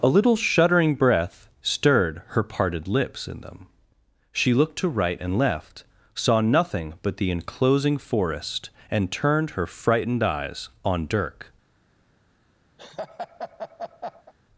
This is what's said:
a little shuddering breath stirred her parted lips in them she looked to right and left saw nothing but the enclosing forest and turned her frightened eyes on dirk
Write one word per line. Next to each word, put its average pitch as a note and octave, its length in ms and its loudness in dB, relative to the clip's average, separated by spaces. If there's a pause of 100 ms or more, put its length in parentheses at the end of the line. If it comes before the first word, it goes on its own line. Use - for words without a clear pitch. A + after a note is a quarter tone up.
a C3 40 6
little G3+ 280 6
shuddering E3+ 600 2
breath G2+ 520 2 (140)
stirred G2 680 2
her A#2 120 0
parted F2 460 -2
lips A#2+ 400 -4
in G#2 140 -12
them - 260 -18 (640)
she - 220 2
looked D3 260 2
to F#3 100 0
right F#2 320 0
and F2+ 160 -2
left A2+ 460 -2 (320)
saw A2 260 2
nothing A2 640 0
but G2 140 -2
the F#2+ 120 0
enclosing C3+ 680 0
forest - 760 -4 (180)
and G2+ 220 0
turned D3+ 400 -2
her F2 140 -2
frightened A#2 580 0
eyes D2 460 -4 (160)
on F2 200 0
dirk F2 460 -4 (3000)